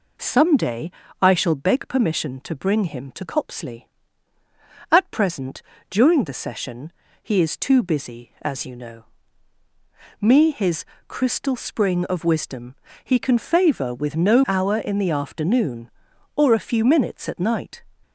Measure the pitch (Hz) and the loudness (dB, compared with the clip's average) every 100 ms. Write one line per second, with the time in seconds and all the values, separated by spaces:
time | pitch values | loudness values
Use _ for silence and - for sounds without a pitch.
0 | _ _ - 247 320 285 139 117 156 - | _ _ -2 2 4 4 2 -4 -8 -12
1 | - - 185 180 180 147 175 - - 262 | -20 2 4 4 2 0 0 0 -2 0
2 | 190 160 147 131 - 147 190 214 185 135 | 0 -2 -6 -8 -10 -6 -2 0 -2 -6
3 | 135 - 180 - - - 135 117 _ _ | -10 -12 -4 -4 -6 -10 -10 -12 _ _
4 | _ _ _ _ _ _ _ - - 339 | _ _ _ _ _ _ _ -20 2 2
5 | - - 196 - 131 - _ _ _ 190 | 2 -2 -2 -2 -8 -10 _ _ _ 2
6 | 277 339 165 123 139 113 - 120 151 _ | 4 4 0 -6 -8 -8 -10 -10 -12 _
7 | _ _ - 202 165 - - 269 185 151 | _ _ -2 0 0 -2 2 2 2 -2
8 | - 117 120 _ 147 135 135 123 117 113 | -4 -16 -18 _ -6 -6 -10 -10 -14 -14
9 | _ _ _ _ _ _ _ _ _ _ | _ _ _ _ _ _ _ _ _ _
10 | - _ 208 277 311 - 190 165 - - | -20 _ 4 6 4 2 -2 -2 -8 -20
11 | _ - 262 - - 254 - - 196 175 | _ -4 -4 -2 -4 -6 -8 -2 0 0
12 | 175 180 170 160 - 123 120 - _ - | -2 -2 0 0 -2 -10 -12 -18 _ -20
13 | _ 254 - 240 - 339 370 - 123 127 | _ 0 2 0 2 2 2 2 -4 -2
14 | 147 151 185 240 269 190 190 214 - 202 | -2 0 4 4 2 0 0 -2 -2 -2
15 | 190 147 143 - 160 254 165 117 117 _ | 0 -2 -4 -4 0 0 0 -6 -14 _
16 | _ _ _ - 294 226 - 226 226 330 | _ _ _ 0 2 2 0 0 4 4
17 | 196 - - - 202 220 - - - _ | 0 -4 -10 -4 -2 -2 -6 -16 -20 _
18 | _ | _